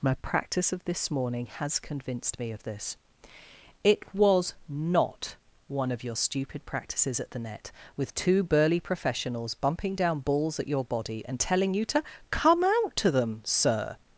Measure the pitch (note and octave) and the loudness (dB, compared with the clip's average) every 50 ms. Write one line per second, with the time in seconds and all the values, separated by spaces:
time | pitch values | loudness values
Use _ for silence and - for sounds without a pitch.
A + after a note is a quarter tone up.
0 | - C3+ C3 - - - - E3+ - - - F#3 F3 - F#3 F3+ _ - E3+ - | 2 0 0 0 -4 -2 -2 -2 -2 0 -2 -2 -2 -2 -4 -4 _ -6 -4 -4
1 | - - D3+ C#3 B2+ B2 A#2+ A#2+ B2 A2+ - - D3+ C#3+ - - - - D3 C#3+ | -4 -4 -2 -2 -2 -2 -2 -4 -6 -8 -6 -6 -6 -4 -4 -6 -6 -6 -8 -6
2 | - - B2 A#2+ - - - - B2 A2+ A2 G#2 - A#2 G#2 G#2 - - - _ | -4 -6 -6 -4 -6 -6 -6 -6 -6 -6 -6 -6 -8 -8 -8 -8 -8 -10 -12 _
3 | _ _ _ _ - - - - - - - - - - - _ - G3+ G#3 - | _ _ _ _ -20 -20 -20 -20 -20 -20 -20 -20 -20 -20 -20 _ 4 4 4 4
4 | - - - G3 G#3 G3+ F#3+ F#3 F3+ - - - - - C#3+ D3 D#3 E3 F3+ E3+ | 0 -10 2 4 6 6 6 4 2 -2 -10 -12 -12 -8 -6 -4 -2 2 4 4
5 | C3 - - - - - - _ _ _ _ _ _ - C#3 C#3 C3 B2+ B2 A#2 | 2 2 -2 -12 -12 -12 -12 _ _ _ _ _ _ -6 -4 -2 0 -2 -2 -4
6 | - A#2+ A2+ - - - - C3+ C3+ - - D3 - - - B2+ - - - - | -4 -6 -4 -4 -4 -2 -2 -4 -4 -4 -8 -12 -8 -6 -8 -8 -8 -6 -4 -2
7 | - C#3 A#2+ - C3 - - B2 A#2 A2+ G#2+ - - - - - - - - - | -2 -2 -2 -4 -6 -6 -6 -8 -6 -6 -10 -12 -14 -16 -18 -18 -20 -14 -6 -6
8 | C#3 - _ - - F3+ F#3 G3 F#3+ F3 D#3 D3+ D3+ D#3 E3+ F3 - - F#3 - | -6 -4 _ -2 2 4 4 4 4 4 4 4 6 4 4 0 0 -4 -6 -2
9 | - C#3 B2 - - B2+ A#2+ A#2 A#2 A#2 - _ - C#3 E3 - - F#3+ G3 F#3 | -2 -2 -2 -2 -4 -4 -4 -4 -4 -6 -6 _ 0 0 0 0 -4 -4 -2 0
10 | F3+ E3+ E3 D3 C3 - C#3+ D3 D3+ D#3+ D#3 - C#3 C3+ D3 C3+ B2+ - B2 A2+ | 0 0 0 0 0 2 2 2 2 0 -2 -4 -4 -2 -2 -2 -2 -2 -2 -4
11 | A2 - A2 A2 - - C3+ B2 - - F#3 F#3 G3 G3 F#3 G#3 A3+ - - D4 | -2 -4 -6 -8 -6 -6 -4 -4 0 0 2 2 2 2 0 -2 -2 0 0 0
12 | D4+ - - - - _ - - - D#4 E4+ E4+ F4+ F#4+ G#4 A#4+ A4+ E4 - - | 0 -2 -18 -20 -8 _ -4 4 6 6 6 6 4 4 4 2 2 0 -2 2
13 | - G3 C#3 C3 A#2+ A2+ A2 A2 G#2+ - - - - C3+ A2+ G#2+ G#2+ A2 - - | 2 4 4 4 2 0 -4 -6 -4 -4 -2 2 2 2 2 2 -2 -6 -8 -14
14 | _ _ _ | _ _ _